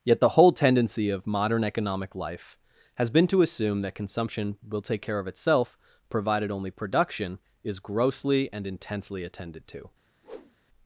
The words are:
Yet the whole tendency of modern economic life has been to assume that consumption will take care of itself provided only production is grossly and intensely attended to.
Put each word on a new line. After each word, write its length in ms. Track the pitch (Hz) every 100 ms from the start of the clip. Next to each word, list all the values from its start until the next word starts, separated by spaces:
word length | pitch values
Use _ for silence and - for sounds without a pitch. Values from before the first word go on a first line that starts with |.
Yet 180 | - 117
the 100 | -
whole 220 | - 180
tendency 580 | - 135 127 117 - 104
of 160 | 98 107
modern 380 | 104 104 117
economic 520 | 107 113 104 95 95 95
life 420 | 80 87 - - _ _ _ -
has 140 | 120
been 180 | 139 180
to 140 | -
assume 400 | - - 107 101
that 140 | 98 -
consumption 600 | 104 - 113 - 104 104 110
will 160 | 104
take 200 | - 107
care 180 | - 104
of 80 | 92
itself 500 | - - 143 123 _ _ _ _
provided 440 | 117 101 107 104
only 180 | 101 95
production 680 | - 104 127 170 - 92 92 _ _
is 160 | 110 95
grossly 720 | - 104 131 - 139 139 135
and 140 | 104 98
intensely 580 | 92 - 104 - 95
attended 440 | 87 - 87 78 -
to. 220 | 71 - _ _ _ - - _ _ _ _